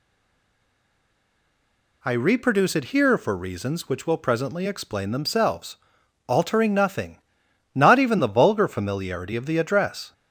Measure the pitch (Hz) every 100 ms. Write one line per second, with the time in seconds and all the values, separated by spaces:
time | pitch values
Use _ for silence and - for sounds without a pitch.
0 | _ _ _ _ _ _ _ _ _ _
1 | _ _ _ _ _ _ _ _ _ _
2 | 135 123 143 240 254 202 185 165 123 277
3 | 277 233 - 95 92 90 127 165 - 131
4 | - 165 - 117 131 160 190 196 - 101
5 | 98 127 156 226 196 85 - - _ _
6 | _ _ - 127 175 220 220 196 202 -
7 | 85 - _ _ _ _ _ 135 147 247
8 | 262 202 123 101 160 220 90 - 101 98
9 | 95 90 90 117 135 160 160 202 131 -
10 | - _ _